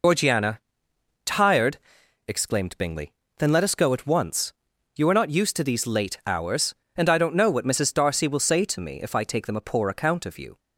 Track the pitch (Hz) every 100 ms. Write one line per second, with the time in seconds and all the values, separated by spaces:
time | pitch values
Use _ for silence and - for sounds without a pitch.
0 | 175 170 143 117 104 110 _ _ _ _
1 | _ _ - - 202 160 120 - _ _
2 | _ _ - - - 107 92 - 87 80
3 | 73 _ _ _ 151 160 190 - 151 127
4 | 139 165 85 - - _ _ _ _ -
5 | 156 196 147 151 208 - 139 117 120 107
6 | 101 - - 87 85 131 - - _ -
7 | 170 165 165 170 214 127 131 135 143 -
8 | 143 135 151 139 - 165 208 - 82 69
9 | - 117 110 117 - 107 - 120 98 -
10 | 156 170 92 - 65 - _